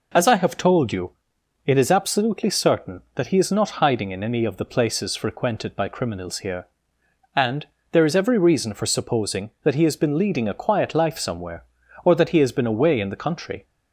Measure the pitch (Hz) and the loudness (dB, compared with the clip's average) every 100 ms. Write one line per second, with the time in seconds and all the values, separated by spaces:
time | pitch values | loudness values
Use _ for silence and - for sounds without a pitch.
0 | _ 170 180 214 180 - 185 180 151 92 | _ 2 4 4 2 2 2 4 2 -2
1 | 90 _ _ _ _ _ - 135 127 190 | -6 _ _ _ _ _ 0 2 4 2
2 | - - 220 196 214 - - - - 90 | 2 -2 -2 -2 -2 0 0 0 -4 -16
3 | _ - 131 190 165 196 208 - 151 123 | _ -8 0 2 2 0 -2 2 2 2
4 | 98 92 107 117 113 95 - - 113 - | -4 -6 -4 -2 -2 -4 -4 0 0 -2
5 | - - 110 - 127 110 107 - 98 - | -6 -6 -6 -4 -4 -4 -8 -6 -6 -4
6 | 123 98 90 - 101 90 - _ _ _ | -6 -6 -10 -8 -6 -8 -10 _ _ _
7 | _ _ _ - 127 143 - _ _ 170 | _ _ _ -2 0 -4 -10 _ _ 2
8 | 156 185 202 233 170 143 110 98 110 - | 4 2 2 4 4 2 -2 -6 -4 -4
9 | - 117 101 95 104 _ 151 139 160 - | -2 -2 -2 -6 -8 _ -2 2 0 2
10 | 156 147 202 147 151 - - 202 127 151 | -2 0 0 0 -2 -2 -2 0 0 0
11 | 160 - - 85 85 82 _ _ _ - | -2 -2 -8 -8 -10 -14 _ _ _ 0
12 | 175 170 165 170 131 - 120 107 165 131 | 2 4 4 4 2 2 -2 2 2 2
13 | 98 98 151 170 - 98 _ _ _ | -2 -4 -6 -6 -8 -12 _ _ _